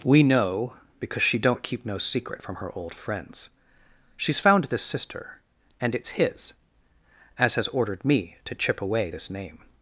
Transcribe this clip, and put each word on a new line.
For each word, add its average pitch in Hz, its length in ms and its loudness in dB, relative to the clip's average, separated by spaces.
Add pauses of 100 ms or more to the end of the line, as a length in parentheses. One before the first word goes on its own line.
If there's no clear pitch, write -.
We 143 200 8
know, 120 500 2 (260)
because - 240 -4
she - 140 2
don't 120 260 2
keep - 220 -8
no 101 120 -4
secret - 460 -4
from 95 160 -10
her 95 200 -8
old 87 180 -8
friends. - 540 -8 (680)
She's - 240 -2
found 196 280 6
this - 160 -2
sister, - 580 -6 (400)
and 120 160 0
it's - 140 -4
his - 440 -2 (840)
as 123 180 2
has 113 120 0
ordered 104 360 -2
me 127 320 2 (100)
to - 100 -8
chip - 260 -2
away 101 280 0
this 82 240 -8
name. 92 280 -10 (240)